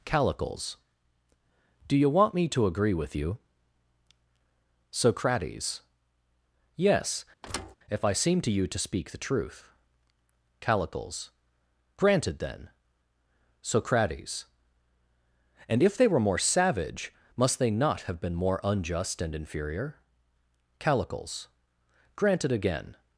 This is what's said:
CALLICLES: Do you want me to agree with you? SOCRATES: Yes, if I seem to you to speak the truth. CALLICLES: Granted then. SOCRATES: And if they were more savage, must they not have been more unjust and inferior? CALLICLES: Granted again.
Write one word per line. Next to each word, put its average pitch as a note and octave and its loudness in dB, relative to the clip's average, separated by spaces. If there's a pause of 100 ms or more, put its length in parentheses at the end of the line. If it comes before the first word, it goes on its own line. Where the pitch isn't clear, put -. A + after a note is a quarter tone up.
CALLICLES: - -2 (1080)
Do - 2
you C#3+ 6
want F#3 4
me F3 2
to A#2+ 4
agree G2+ 2
with D#2 -2
you? D#2+ -2 (1500)
SOCRATES: G#2+ -2 (920)
Yes, - 0 (640)
if G#2 -2
I G2+ 4
seem F3 2
to A2+ 0
you F#2+ 2
to - -6
speak - -4
the - -12
truth. - -4 (920)
CALLICLES: F#2 -2 (680)
Granted F3+ 2
then. C2+ -10 (920)
SOCRATES: - 0 (1200)
And A#2+ 4
if G3 4
they B3+ 6
were C3+ 4
more F#2 4
savage, A2+ 0 (240)
must B2+ 2
they A#2 2
not B2 0
have F2 -6
been F2 -4
more F#2 0
unjust F#2 -2
and D#2+ -4
inferior? D#2 -6 (800)
CALLICLES: - -2 (680)
Granted F3+ 2
again. F2 -2 (200)